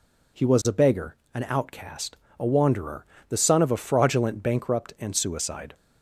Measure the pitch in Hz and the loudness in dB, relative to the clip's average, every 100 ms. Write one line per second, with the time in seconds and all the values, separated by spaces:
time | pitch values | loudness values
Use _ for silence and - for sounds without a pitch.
0 | _ _ _ - 127 123 120 104 143 95 | _ _ _ -4 4 4 4 4 4 2
1 | 80 _ _ 117 120 131 - - 92 - | -6 _ _ -12 -4 -4 -4 -14 -16 -12
2 | - _ _ - 120 139 147 117 78 73 | -12 _ _ -6 0 2 2 0 -4 -12
3 | _ - _ 117 - 160 143 113 - 131 | _ -20 _ -2 2 4 2 0 0 2
4 | 135 127 113 104 120 120 - 117 - - | 4 2 -2 -2 -2 -2 -2 -4 -4 -12
5 | 110 - 98 80 - 73 71 - _ _ | -6 -4 -4 -4 -8 -8 -14 -20 _ _